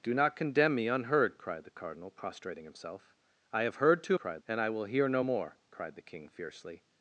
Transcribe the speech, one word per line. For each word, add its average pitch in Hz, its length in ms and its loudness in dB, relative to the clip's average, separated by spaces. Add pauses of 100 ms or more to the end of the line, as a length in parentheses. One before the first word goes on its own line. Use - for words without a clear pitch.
"Do 120 100 0
not 143 220 2
condemn 147 400 4
me 113 120 2
unheard!" 123 500 2
cried 80 260 -8
the - 60 -18
cardinal, 85 400 -12
prostrating 90 540 -10
himself. 82 500 -14 (400)
"I 110 100 0
have 117 120 -2
heard 165 280 6
too 185 140 0
cried, 85 320 -6
and 113 140 -2
I 110 80 2
will 110 160 -2
hear 131 240 2
no 131 160 2
more!" 113 360 -2 (120)
cried 78 260 -10
the 82 60 -18
king 78 260 -16
fiercely. 85 540 -12 (180)